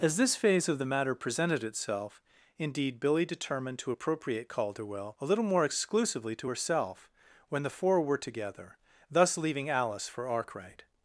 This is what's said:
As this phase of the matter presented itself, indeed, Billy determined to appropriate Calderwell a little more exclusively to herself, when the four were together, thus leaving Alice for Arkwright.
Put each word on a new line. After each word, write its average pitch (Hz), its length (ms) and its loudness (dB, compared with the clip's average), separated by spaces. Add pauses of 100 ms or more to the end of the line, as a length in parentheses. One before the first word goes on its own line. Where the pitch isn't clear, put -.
As 160 160 2
this 254 180 4
phase 190 320 4
of 151 120 0
the 135 60 0
matter 135 280 0
presented 135 500 0
itself, 104 600 -4 (340)
indeed, 139 420 -2
Billy 147 240 4
determined 131 560 -4
to - 120 -4
appropriate 127 580 -2
Calderwell 104 760 -4
a 135 40 -6
little 208 180 2
more 185 220 4
exclusively 135 720 0
to 127 140 -6
herself, 123 640 -2 (380)
when 143 160 -2
the 139 60 -2
four 185 320 2
were 143 160 2
together, 104 600 -8 (320)
thus 175 280 4
leaving 156 320 -2
Alice 120 400 0
for 123 180 -8
Arkwright. 110 560 -6 (200)